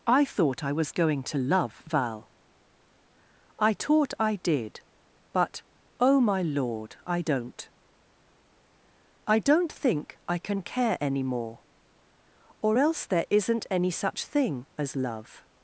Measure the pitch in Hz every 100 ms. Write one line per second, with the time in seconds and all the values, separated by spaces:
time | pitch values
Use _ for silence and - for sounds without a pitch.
0 | - 269 285 - 151 127 143 147 156 -
1 | 160 147 127 143 127 185 123 - - 151
2 | 120 110 - _ _ _ _ _ _ _
3 | _ _ _ _ _ - 214 208 - 311
4 | 277 - 220 208 - 147 107 - _ _
5 | _ _ _ 185 180 - _ _ _ _
6 | 262 277 233 190 170 143 123 110 110 -
7 | - 175 170 135 120 - - _ _ _
8 | _ _ _ _ _ _ _ _ _ _
9 | _ _ - 220 269 320 349 - 277 156
10 | - - - 175 - 196 - 254 240 190
11 | 143 135 131 123 113 113 _ _ _ _
12 | _ _ _ _ _ _ 214 226 302 320
13 | - 175 - 208 202 233 - 185 180 -
14 | 196 - - 294 247 131 127 - 143 139
15 | 127 110 110 - _ _